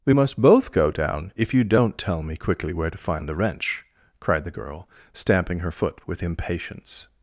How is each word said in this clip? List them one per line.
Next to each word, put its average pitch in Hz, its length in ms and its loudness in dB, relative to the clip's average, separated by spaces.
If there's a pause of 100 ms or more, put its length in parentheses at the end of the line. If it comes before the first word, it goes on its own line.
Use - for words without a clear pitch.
"We 135 100 4
must 139 280 2
both 202 300 6
go 78 200 4
down 76 440 -4
if 113 180 -2
you 131 100 6
don't 110 340 2
tell 82 260 -4
me 78 140 -8
quickly 82 360 -4
where 82 160 -2
to - 80 -10
find 78 300 -4
the 76 80 -6
wrench," - 500 -4 (340)
cried 78 260 0
the 87 60 -8
girl, 73 380 -12 (260)
stamping 90 460 0
her 85 120 -4
foot - 400 -4
with 87 140 -6
impatience. - 880 -6 (140)